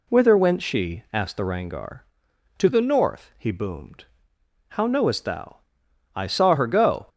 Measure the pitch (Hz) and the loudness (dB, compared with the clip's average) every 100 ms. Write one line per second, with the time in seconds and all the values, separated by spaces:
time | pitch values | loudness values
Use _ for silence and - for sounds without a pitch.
0 | _ 240 240 208 185 180 - 117 87 87 | _ 4 6 6 4 2 -2 -4 -4 -8
1 | _ 110 95 - 92 90 90 71 52 - | _ -6 -4 -4 -4 -4 -6 -10 -12 -16
2 | _ _ _ _ _ _ 185 226 247 285 | _ _ _ _ _ _ 2 2 2 0
3 | 143 - - _ 113 92 101 78 67 - | 0 -4 -20 _ -6 -4 -6 -8 -14 -20
4 | - _ _ _ _ _ _ - 226 269 | -20 _ _ _ _ _ _ -4 -2 0
5 | 190 107 - 85 - - _ _ _ _ | 0 -2 -6 -10 -12 -20 _ _ _ _
6 | _ 95 95 - 185 147 117 190 214 80 | _ -8 -6 0 2 2 0 2 0 0
7 | - | -8